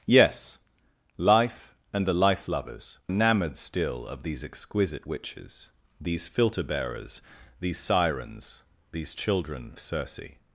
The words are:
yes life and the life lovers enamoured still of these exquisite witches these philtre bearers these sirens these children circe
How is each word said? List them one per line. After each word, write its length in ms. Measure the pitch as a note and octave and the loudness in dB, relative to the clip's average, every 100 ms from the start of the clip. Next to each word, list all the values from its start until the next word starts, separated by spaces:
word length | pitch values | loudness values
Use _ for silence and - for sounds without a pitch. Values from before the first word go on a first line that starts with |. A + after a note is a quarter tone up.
yes 520 | - B2+ A2+ - - - _ _ _ _ _ - | 8 8 8 4 -8 -8 _ _ _ _ _ 0
life 580 | F2+ A2 A#2+ - - _ _ | 6 6 4 -4 -20 _ _
and 140 | G2+ F#2+ | -2 0
the 60 | |
life 340 | F2+ G2 F#2+ - | 4 4 2 -2
lovers 520 | D2+ B1 A1 - - - | -4 -6 -14 -14 -14 -4
enamoured 500 | G2 A2+ A2 E2 C2 | 2 4 4 0 -4
still 480 | - F2+ D#2 B1 | -6 -2 -2 -2
of 180 | A1+ C2+ | -8 -8
these 200 | E2 C#2+ | -6 -6
exquisite 640 | D2 - - G#2 F#2+ D2+ | -8 -8 -2 0 0 0
witches 680 | - D#2 - - G1+ - - _ _ _ | -6 -6 -6 -12 -14 -14 -16 _ _ _
these 260 | E2 E2+ - | -2 -2 -2
philtre 400 | - A2+ G2 D2 | 2 2 2 -4
bearers 540 | D2 B1+ A1+ G#1 - - - - - | -4 -4 -8 -10 -14 -14 -20 -20 -8
these 200 | F2+ E2+ | -4 -2
sirens 840 | - F#2+ E2+ C#2 A1+ G#1+ - - _ _ _ | 2 4 2 0 -6 -10 -12 -12 _ _ _
these 220 | E2 D#2 | -8 -6
children 600 | - - F#2+ D2+ C2+ A1+ A#1+ | -4 0 0 0 -8 -10 -8
circe 600 | - D#2+ C2+ - G1+ - _ | -4 -4 -4 -8 -10 -18 _